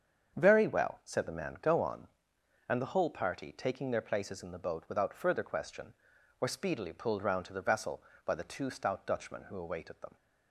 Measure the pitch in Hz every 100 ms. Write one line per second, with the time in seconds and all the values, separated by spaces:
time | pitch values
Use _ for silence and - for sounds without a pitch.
0 | _ _ _ - 180 220 196 87 - -
1 | - - 92 82 71 67 156 160 80 57
2 | - _ _ _ _ _ - 123 127 -
3 | 117 - 98 90 71 - 139 127 135 113
4 | - 107 98 92 92 87 90 80 - 98
5 | 98 - 180 160 - 82 - - - -
6 | _ _ _ _ 127 - 196 135 87 -
7 | 117 101 101 92 90 95 117 110 - 69
8 | - - - 82 - - 135 - 104 95
9 | - 92 - 60 - 101 85 85 - -
10 | - - _ _ _